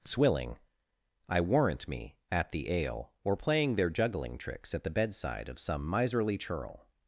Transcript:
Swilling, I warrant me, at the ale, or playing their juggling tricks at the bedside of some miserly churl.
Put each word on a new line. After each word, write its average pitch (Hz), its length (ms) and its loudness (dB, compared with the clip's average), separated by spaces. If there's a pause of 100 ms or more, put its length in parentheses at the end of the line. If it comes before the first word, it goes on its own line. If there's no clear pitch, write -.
Swilling, 73 540 2 (720)
I 90 120 4
warrant 92 460 2
me, 60 300 -8 (140)
at 87 200 0
the 76 200 -4
ale, 64 400 -2 (140)
or 98 100 2
playing 151 400 2
their 92 140 4
juggling 80 480 -2
tricks - 360 -8
at - 120 -4
the - 60 -2
bedside 80 580 -2
of 62 100 -6
some 73 260 -2
miserly 110 520 2
churl. 80 520 -8 (180)